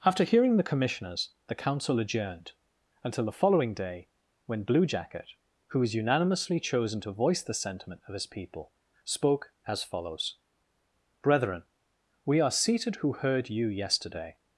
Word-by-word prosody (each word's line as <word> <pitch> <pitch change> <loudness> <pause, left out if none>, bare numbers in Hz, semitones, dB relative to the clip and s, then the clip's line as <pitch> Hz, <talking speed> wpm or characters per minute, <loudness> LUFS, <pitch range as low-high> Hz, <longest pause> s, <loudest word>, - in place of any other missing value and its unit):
After 185 +1 +5
hearing 230 +4 +6
the 185 - +5
commissioners 125 - -1 0.2
the - - -4
council 140 -2 -1
adjourned 100 -6 -4 0.5
until 120 - -2
the 105 - -7
following 170 - +4
day, 90 -1 -8 0.4
when 110 -3 -4
Blue 155 - +4
Jacket, - - -6 0.4
who 135 - -1
was 120 -3 +1
unanimously 175 +10 +2
chosen 115 -8 -1
to 105 - -8
voice 170 - +1
the 115 - -6
sentiment 100 -3 -6
of - - -11
his - - -3
people, - - -13 0.3
spoke 140 -1 +1 0.2
as - - -2
follows: 80 - -5 0.8
Brethren, 125 - +3 0.6
we 145 +3 +4
are 160 - +4
seated 230 -1 +2
who 145 - 0
heard 130 -1 -1
you 115 +2 -1
yesterday. 100 -2 -2
125 Hz, 150 wpm, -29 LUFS, 105-165 Hz, 0.8 s, hearing